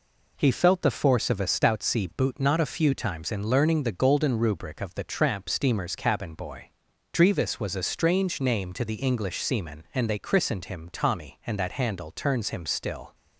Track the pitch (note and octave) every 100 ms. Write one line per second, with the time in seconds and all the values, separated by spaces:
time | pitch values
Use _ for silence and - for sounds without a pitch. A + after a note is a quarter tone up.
0 | _ _ _ _ C#3+ - F3 F#3 D3 -
1 | C#3+ B2 - G2 F#2 - B2 A2+ - A#2+
2 | F#2+ - C3 - C3+ D#3+ D3+ - D#3 -
3 | G2+ E2 D#2+ G2+ G#2 C3 D#3 D#3+ A#2+ F#2+
4 | C3 C#3+ C#3+ A2+ A2+ F#2+ D#2 - F#2+ -
5 | - - D3 G2+ - - C3+ G#2+ F2 -
6 | B2 G#2 E2+ D#2+ D#2+ C2+ - _ _ _
7 | _ - F#3 D#3+ G#2+ - G2+ G2 - -
8 | D#3+ F#3 F#3+ - C3 A2 F#2 F2+ A2 A2
9 | C3+ A#2+ G2 - - A#2+ D#2+ D2+ - C3+
10 | A2+ G#2+ - F#3+ - F#2+ - F2 E2 -
11 | C#3 G2 D2+ - - G#2 F#2 - A#2+ F#2+
12 | D#2+ - C#3+ C3 G2+ G2 E2+ - G#2 D2
13 | - _ _